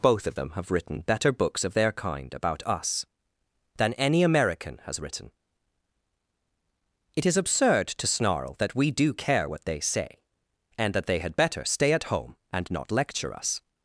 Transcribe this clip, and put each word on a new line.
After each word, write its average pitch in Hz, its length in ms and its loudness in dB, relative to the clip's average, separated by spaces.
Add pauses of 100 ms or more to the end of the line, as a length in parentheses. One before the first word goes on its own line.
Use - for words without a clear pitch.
Both 117 240 6
of 80 100 -2
them 69 180 -6
have 90 200 -6
written 85 300 0
better 110 300 2
books 95 340 0
of 92 80 -2
their 110 180 4
kind 69 420 -6
about 82 320 -4
us - 400 -2 (720)
than 110 180 2
any 151 280 4
American 123 640 2
has - 140 -8
written. - 340 -10 (1800)
It 160 100 0
is 180 120 4
absurd 180 500 4
to - 180 -6
snarl 78 540 0
that 104 160 0
we 143 160 2
do 143 200 2
care 110 360 0
what 76 160 -8
they 80 160 -4
say, - 380 -4 (600)
and 107 160 0
that 98 120 0
they 87 140 0
had 85 160 -4
better 160 280 0
stay 147 300 2
at 160 100 -2
home 65 320 -4 (160)
and 90 180 -4
not 82 220 -4
lecture 107 420 -2
us. - 280 -6 (220)